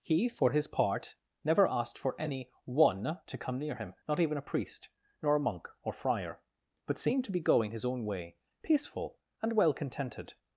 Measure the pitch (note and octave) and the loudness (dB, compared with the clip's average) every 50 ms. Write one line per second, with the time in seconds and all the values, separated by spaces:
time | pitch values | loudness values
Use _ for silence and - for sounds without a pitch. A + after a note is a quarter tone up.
0 | _ - D#3+ E3+ A3+ A#3+ - - C#3+ B2 B2 D3+ C#3+ - - - A#2 G2 G2 - | _ 0 0 0 0 -2 0 2 2 2 2 2 -2 0 0 0 2 2 0 -2
1 | - - - _ _ _ _ _ _ D3 E3 G3+ G3 - B2+ A#2+ A#2 - - - | -6 -10 -16 _ _ _ _ _ _ 0 4 4 4 4 2 -2 -2 -4 -6 -2
2 | - C4 - - D#3+ D3+ C#3 C3 B2+ _ _ _ _ - B2 C#3 D#3 B2 F#2+ F#2+ | -4 -4 -2 -2 -6 -4 -4 -6 -8 _ _ _ _ -4 4 6 6 6 4 2
3 | G#2 C3+ F3 - _ - - A#2 - - B2+ C3 D3 D3+ B2 - A2 F#2 - _ | -4 -4 -4 -6 _ -10 -10 -6 -4 -4 -4 -4 -4 -6 -4 -6 -6 -8 -8 _
4 | _ - D3+ D#3+ E3+ D3+ D3+ C#3+ - - - C#3 G2 - - - - - _ _ | _ -2 0 2 2 0 0 -4 -4 -2 -2 -2 -2 -2 -8 -12 -12 -18 _ _
5 | _ _ _ _ - D3 D3 D3+ C#3+ A#2+ F#2+ E2+ - - - _ _ - - - | _ _ _ _ 2 2 2 4 2 0 -2 -2 -10 -16 -20 _ _ -6 -6 -2
6 | - C3+ A#2+ G#2 F2+ E2 E2 - _ _ _ _ _ _ _ _ _ - - - | 0 0 0 0 -2 -6 -8 -10 _ _ _ _ _ _ _ _ _ -4 -4 0
7 | - D#3 B3+ C#4 B3 - F3+ F3+ D#3 E3 C#3+ A#2+ A2 G#2+ A2+ A2 B2 B2 B2+ B2+ | 0 0 0 0 -2 -2 -4 0 2 4 4 4 4 0 -4 -2 -2 -2 -2 -2
8 | A2+ G#2+ G2+ F2+ E2+ E2+ _ _ _ _ _ _ - - D#4 C#4+ - - - - | -2 -2 -2 -4 -6 -8 _ _ _ _ _ _ 2 2 2 2 2 -2 -4 -6
9 | - - - _ _ _ _ _ - A3+ A3+ G#3+ F#3 D#3+ D3 - D3+ C3+ - - | -6 -6 -8 _ _ _ _ _ -6 0 2 4 4 4 2 0 -4 -6 -4 -4
10 | C3+ B2 - - - - - _ _ _ _ | -6 -4 -6 -10 -12 -12 -16 _ _ _ _